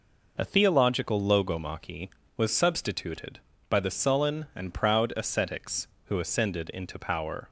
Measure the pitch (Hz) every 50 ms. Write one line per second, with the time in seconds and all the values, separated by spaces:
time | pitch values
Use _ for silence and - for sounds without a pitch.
0 | _ _ _ _ _ _ _ - - - - 196 208 196 170 139 127 123 123 -
1 | - - 110 101 101 101 104 101 95 92 85 82 78 73 78 80 - - 85 78
2 | 90 - - _ _ _ _ - 113 110 - - 170 180 165 - - 113 95 -
3 | - 85 80 - - - - - _ _ _ _ _ _ 110 101 92 95 - -
4 | - 135 135 139 147 147 151 156 151 - _ - 92 92 - - - 107 107 110
5 | 113 117 - - - - - - 95 87 - - - - - - - - _ _
6 | _ - 104 90 85 - - - 113 104 85 85 82 78 - 92 92 - - -
7 | - - 87 80 78 80 80 - - -